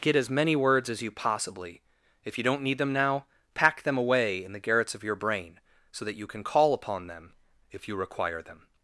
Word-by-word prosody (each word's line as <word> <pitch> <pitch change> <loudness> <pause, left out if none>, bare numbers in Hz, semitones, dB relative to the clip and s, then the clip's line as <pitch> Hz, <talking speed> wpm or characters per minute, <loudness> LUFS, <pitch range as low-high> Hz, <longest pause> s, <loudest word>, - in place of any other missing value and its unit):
Get 150 -2 +3
as 130 -3 +3
many 150 +4 +3
words 135 -2 +4
as 115 -1 -5
you 110 -2 -5
possibly 95 -5 -4 0.4
if - - -7
you 120 - -2
don't 135 +3 +2
need 135 0 0
them 140 -2 0
now, 135 0 +1 0.3
pack 155 -1 +5
them 140 -3 0
away 120 -7 +2
in 95 - -14
the 105 - -11
garrets 115 +3 +2
of - - -17
your 105 0 -2
brain 100 -6 -4 0.3
so - - -9
that 105 - -5
you 105 -1 -11
can 105 -2 -11
call 150 0 +5
upon 95 -4 -5
them 85 0 -16 0.4
if - - -14
you - - -6
require 80 0 -4
them. - - -21
115 Hz, 225 wpm, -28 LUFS, 100-135 Hz, 0.4 s, pack